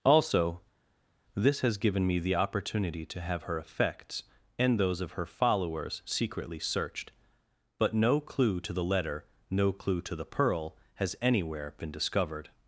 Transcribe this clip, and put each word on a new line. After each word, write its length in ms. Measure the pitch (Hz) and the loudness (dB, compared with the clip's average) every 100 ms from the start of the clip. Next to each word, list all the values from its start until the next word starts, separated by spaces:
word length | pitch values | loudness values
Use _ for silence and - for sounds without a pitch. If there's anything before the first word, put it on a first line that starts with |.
Also, 580 | 131 156 156 92 85 85 _ _ _ _ _ _ _ | 8 6 6 2 2 -4 _ _ _ _ _ _ _
this 260 | - 117 143 | 0 2 2
has 160 | 123 101 | -2 2
given 280 | 110 95 | 0 2
me 140 | 92 90 | 2 2
the 160 | 87 | 0
opportunity 720 | 87 98 101 - 110 95 82 | 0 0 -2 -4 -2 -2 -4
to 160 | 80 90 | -8 -8
have 240 | 85 87 | -4 -4
her 140 | - 82 | -4 -6
effects 680 | - - 101 - - - - _ _ - | -6 -4 -4 -4 -12 -14 -14 _ _ -2
and 200 | 127 113 | 2 4
those 220 | 95 87 | 2 0
of 120 | 87 | -4
her 140 | - 82 | -6 -8
followers 760 | - 120 104 85 80 76 - | 0 2 2 0 -4 -6 -10
secretly 540 | - - 113 - 80 82 | -8 -4 -2 -4 -8 -8
searched; 540 | - 98 80 - - _ _ _ _ _ _ _ | -4 -4 -4 -8 -14 _ _ _ _ _ _ _
but 160 | 110 | 0
no 240 | 110 117 147 | 4 4 2
clue 400 | - - 120 90 | 0 2 2 2
to 140 | - | -2
the 100 | 90 | -2
letter, 420 | 87 95 80 73 - _ _ | 0 0 -2 -6 -10 _ _
no 220 | 98 101 | 2 2
clue 300 | 95 - 90 | 0 -2 -2
to 160 | - 80 | -2 -8
the 80 | |
pearl 520 | 76 - 139 85 78 - _ | -6 0 2 0 -4 -10 _
has 200 | - 95 - | -6 -6 -2
anywhere 560 | 127 120 82 76 73 - | 0 0 0 -4 -8 -8
been 140 | 80 | -8
discovered." 560 | 76 - 101 82 78 76 _ | -6 -2 -2 -2 -6 -12 _